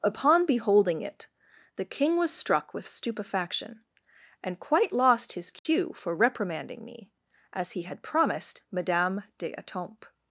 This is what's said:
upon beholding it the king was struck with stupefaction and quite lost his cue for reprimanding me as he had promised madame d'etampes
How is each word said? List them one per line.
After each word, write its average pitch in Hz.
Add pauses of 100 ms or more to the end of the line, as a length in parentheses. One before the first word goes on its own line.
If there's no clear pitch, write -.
upon 320
beholding 208
it - (480)
the -
king 320
was 339
struck -
with -
stupefaction 208 (600)
and 180
quite 359
lost 247
his 175
cue 190
for 170
reprimanding 180
me - (420)
as -
he 180
had 165
promised -
madame 180 (140)
d'etampes - (240)